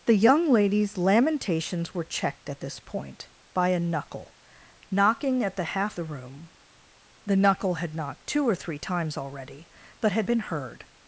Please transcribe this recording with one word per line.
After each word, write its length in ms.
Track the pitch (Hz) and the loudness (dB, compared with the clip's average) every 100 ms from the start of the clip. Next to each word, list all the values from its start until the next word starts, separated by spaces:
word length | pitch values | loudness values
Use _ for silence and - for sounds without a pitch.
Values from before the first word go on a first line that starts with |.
| - | 4
The 80 | |
young 360 | 214 220 302 339 | 6 6 6 4
lady's 460 | 233 202 208 208 - | 4 4 2 0 0
lamentations 960 | 180 214 285 302 - 160 - 170 170 | 4 4 4 0 -2 -2 -2 -6 -4
were 100 | 180 | -6
checked 460 | 160 - - - - | -6 -4 -4 -4 -12
at 140 | 139 | -10
this 180 | 139 - | -10 -12
point 480 | - 196 143 127 - _ _ | -10 -10 -10 -14 -20 _ _
by 160 | 185 180 | 0 0
a 120 | 175 | 2
knuckle, 520 | 170 165 - 120 - _ _ - - - - | 0 -2 -4 -12 -14 _ _ -20 -20 -20 -4
knocking 500 | 190 202 233 277 254 | 2 4 2 0 0
at 140 | 202 185 | 0 -2
the 180 | 170 | -4
half 240 | 190 208 | -2 -2
the 100 | - | -4
room. 440 | 160 139 123 139 165 _ _ - _ _ _ _ - | -6 -8 -10 -14 -18 _ _ -20 _ _ _ _ 0
The 100 | 196 | 4
knuckle 380 | 196 190 190 | 4 2 -2
had 200 | 165 170 | -2 -4
knocked 300 | 156 143 123 - | -6 -8 -8 -4
two 220 | 294 269 | 0 2
or 60 | |
three 240 | 185 - 147 | 0 -4 -8
times 380 | - 175 160 147 | -4 -2 -2 -4
already, 500 | 139 139 131 139 170 - - - | -8 -10 -14 -16 -20 -20 -20 -2
but 120 | 214 | 0
had 160 | 196 202 | 0 0
been 140 | 233 | -2
heard. 460 | - 156 127 117 - _ | 0 -4 -6 -12 -20 _